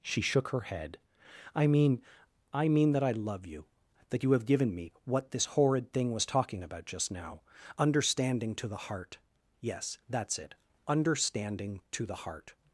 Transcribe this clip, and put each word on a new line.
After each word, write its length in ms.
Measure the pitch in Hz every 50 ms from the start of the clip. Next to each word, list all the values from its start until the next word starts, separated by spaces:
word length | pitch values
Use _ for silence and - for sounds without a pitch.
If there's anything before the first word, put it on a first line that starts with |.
She 200 | _ - - 117
shook 260 | 92 - - 139 131
her 140 | - - 127
head. 360 | 104 - 98 85 78 76 - - _ _ _ _ _ - - - - - _
"I 140 | 156 151
mean, 340 | 147 147 147 147 143 127 117 _ - - - - _ _ _ _ _
I 160 | - 139 156
mean 240 | 160 151 151 151 151 143
that 100 | 139 143
I 80 | 131
love 340 | 113 113 104 107 101 92 92
you, 220 | 87 78 76 76 _ _ _ _ _ _ _ _ _
that 140 | - 120 -
you 80 | 131
have 160 | 135 123 110
given 260 | 117 139 135 135 113 90
me 180 | 87 85 - _ - _
what 240 | 123 120 131 - -
this 240 | - 127 - - -
horrid 400 | 151 143 135 135 127 120 - -
thing 180 | 131 127 123
was 140 | 113 110 -
talking 380 | - - 135 123 - - 95 90
about 220 | 78 87 85 -
just 260 | - - 85 - -
now, 300 | 98 90 82 80 78 80 _ _ - - - - -
understanding 800 | - 151 151 143 151 - - - - 131 131 127 117 113 110 107
to 140 | - - 107
the 180 | 104 - -
heart; 300 | - 107 92 90 _ - - _ _ _ _ _ _ _ _
yes, 380 | - 117 95 - - - - - _
that's 320 | - 120 120 104 - - -
it, 140 | 78 - - _ _ _ _ _ _
understanding 920 | - 147 156 156 165 156 - - - - 110 104 104 104 95 101 101 101 92 _ _
to 140 | - - 120
the 180 | 98 95 - -
heart. 300 | 90 80 76 _ - - _ _ _